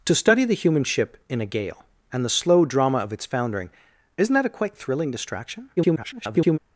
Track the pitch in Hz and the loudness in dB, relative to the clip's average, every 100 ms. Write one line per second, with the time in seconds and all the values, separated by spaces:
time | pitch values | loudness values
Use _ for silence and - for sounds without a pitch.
0 | - 165 - 226 254 196 175 151 131 - | 0 2 4 4 2 2 2 2 0 -2
1 | 110 - _ 123 104 110 95 - _ _ | -2 -6 _ -6 -4 -6 -6 -10 _ _
2 | _ 127 120 - 175 175 151 131 131 131 | _ -4 -2 -2 4 4 4 2 2 0
3 | 101 107 - 131 120 101 90 _ _ _ | -4 -8 -6 -4 -2 -4 -8 _ _ _
4 | _ - 214 269 262 - 202 - - 135 | _ -2 2 2 0 -4 -6 -6 -4 -2
5 | 156 120 - 98 117 - 262 - 170 160 | -2 -6 -8 -10 -10 -16 -6 0 2 0
6 | - 247 110 110 170 156 _ | -4 -10 -2 2 2 0 _